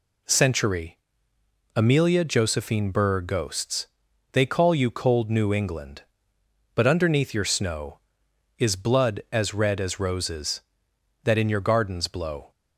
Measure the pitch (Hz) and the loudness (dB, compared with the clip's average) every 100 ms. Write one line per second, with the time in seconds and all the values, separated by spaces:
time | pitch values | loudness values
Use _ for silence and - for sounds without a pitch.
0 | _ _ - - 135 123 113 90 82 _ | _ _ -2 2 4 2 0 -2 -6 _
1 | _ _ _ _ _ _ _ - 113 139 | _ _ _ _ _ _ _ 2 4 4
2 | 170 175 160 120 113 - - 110 101 92 | 4 2 2 2 2 -2 -2 -2 0 0
3 | 101 95 87 95 71 - - - - _ | 0 0 -2 -4 -4 -8 -6 -8 -8 _
4 | _ _ _ 131 131 - 170 160 123 - | _ _ _ 0 2 4 4 4 0 0
5 | 131 120 110 113 104 101 101 80 69 71 | 2 2 2 0 2 0 -2 -6 -10 -18
6 | _ _ _ _ _ _ _ - 113 170 | _ _ _ _ _ _ _ 0 2 2
7 | 175 147 135 107 95 - 92 78 71 - | 2 2 0 -4 -2 -2 -4 -6 -10 -14
8 | _ _ _ _ _ _ 117 95 117 131 | _ _ _ _ _ _ -2 0 0 2
9 | 123 98 - 117 101 104 104 101 92 - | 2 -4 -4 -2 -2 0 0 0 -4 -4
10 | 92 92 87 80 73 - _ _ _ _ | -2 -2 -4 -6 -8 -8 _ _ _ _
11 | _ _ - 110 110 104 98 113 101 90 | _ _ 0 0 2 0 0 0 0 -6
12 | - 90 80 73 - _ _ | -8 -6 -8 -8 -14 _ _